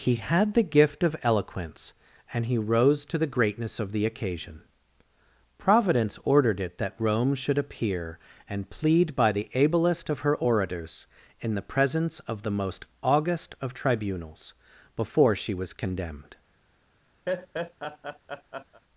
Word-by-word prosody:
"He 125 - +2
had 180 - +1
the 225 -9 +3
gift 150 +1 +5
of 165 -2 +2
eloquence, 100 - -1 0.4
and 115 -1 -2
he 125 -1 +1
rose 120 +7 +3
to 165 - -3
the 160 -2 0
greatness 115 -2 0
of 105 -3 -4
the 105 -1 -1
occasion. 90 -8 -5 1.0
Providence 175 - +3
ordered 125 -8 +4
it 90 -2 -6
that 100 +3 -4
Rome 115 +5 +2
should 140 +2 0
appear 90 - -4 0.3
and 100 -1 -6
plead 155 - +2
by 115 -5 +5
the 105 +1 -4
ablest 170 +5 +3
of 150 - -2
her 145 0 +3
orators 95 - -1 0.3
in 115 -2 -3
the 100 - -2
presence 160 +7 +1
of 110 -3 -7
the 110 - -4
most 100 -2 -3 0.2
august 165 +3 +1
of 135 -1 -6
tribunals, 100 - -3 0.4
before - - +4
she - - -2
was 95 0 -5
condemned." 85 -7 -7
115 Hz, 135 wpm, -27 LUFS, 100-145 Hz, 1.0 s, gift